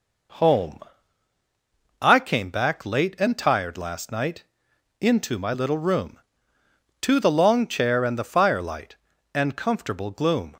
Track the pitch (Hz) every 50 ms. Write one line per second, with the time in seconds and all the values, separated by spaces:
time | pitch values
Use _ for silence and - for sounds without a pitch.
0 | _ _ _ _ _ _ - - 165 165 147 107 90 80 - - - - _ _
1 | _ _ _ _ _ _ _ _ _ _ _ _ _ _ _ _ _ _ _ _
2 | - 143 226 254 240 - - 117 98 92 87 104 117 143 160 _ - - 104 131
3 | 165 190 190 - 190 240 240 - - 151 131 104 90 87 82 92 85 85 85 -
4 | - - 113 110 127 165 170 - _ _ _ _ _ _ _ _ _ _ _ _
5 | - 226 247 214 - - 120 95 95 104 127 127 127 131 151 156 156 185 190 147
6 | 90 82 - _ _ _ _ _ _ _ _ _ _ _ _ _ _ _ _ _
7 | - - 269 277 226 180 151 160 175 208 226 247 233 - - - 123 120 120 123
8 | 123 120 120 120 113 - - 175 190 196 135 92 87 85 80 76 - _ - _
9 | _ _ _ _ _ _ _ 143 143 143 131 - - 226 233 - - - 101 87
10 | 98 104 95 - 147 165 170 127 85 78 76